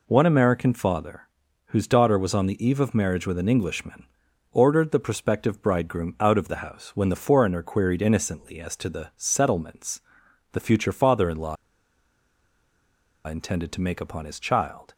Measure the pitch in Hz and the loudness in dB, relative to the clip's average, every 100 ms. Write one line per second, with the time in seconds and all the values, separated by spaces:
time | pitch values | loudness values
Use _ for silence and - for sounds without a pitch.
0 | _ 117 170 147 123 120 131 120 98 85 | _ 4 4 4 4 4 0 0 -2 -2
1 | 78 - - _ _ _ _ 113 - 123 | -6 -18 -20 _ _ _ _ -4 2 4
2 | 117 101 92 104 95 101 120 139 135 113 | 4 2 0 0 -2 0 -2 0 0 0
3 | 98 90 98 87 92 127 87 - - - | 0 -2 -2 -2 2 2 0 -6 -12 -18
4 | - _ _ _ _ - 131 156 156 139 | -20 _ _ _ _ 4 4 4 2 0
5 | - 107 - 107 - - 107 90 82 85 | -2 -4 -2 0 -2 -2 -2 -2 -2 -6
6 | 85 - 107 104 - 80 76 - - - | -6 0 2 2 0 -8 -10 -16 -10 -2
7 | 98 90 - 139 110 87 82 107 92 87 | -2 -2 2 4 4 -2 -4 0 0 2
8 | 107 107 - 82 - 82 82 - 95 82 | 2 2 0 -10 -12 -14 -12 -10 -8 -10
9 | 76 _ - - 139 92 78 - - - | -14 _ -4 0 2 0 -4 -14 -14 -14
10 | _ _ _ _ _ - - 110 - - | _ _ _ _ _ -8 0 2 2 2
11 | 131 117 87 80 78 78 _ _ _ _ | 2 2 0 -2 -8 -10 _ _ _ _
12 | _ _ _ _ _ _ _ _ _ _ | _ _ _ _ _ _ _ _ _ _
13 | _ _ 78 80 - 90 85 - 92 87 | _ _ -10 -10 -6 -4 -4 -4 -4 -4
14 | - 92 76 - - 123 73 - - | -8 -10 -10 -12 -2 -2 -2 -10 -20